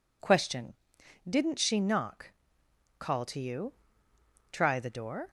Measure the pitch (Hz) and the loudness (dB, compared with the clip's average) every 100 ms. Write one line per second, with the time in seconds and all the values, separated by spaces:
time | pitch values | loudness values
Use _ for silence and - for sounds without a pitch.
0 | _ _ - 190 - 127 117 - _ _ | _ _ 4 4 4 -6 -8 -16 _ _
1 | - - 180 254 320 - - 214 190 214 | -20 -16 0 2 2 0 2 2 2 0
2 | 110 - - _ _ _ _ _ _ _ | -2 -10 -20 _ _ _ _ _ _ _
3 | - 131 123 143 127 123 226 - _ _ | -2 -2 -2 -6 -6 -6 -6 -10 _ _
4 | _ _ _ _ _ - 160 131 120 120 | _ _ _ _ _ 2 2 2 -4 -8
5 | 110 170 359 | -8 -8 -8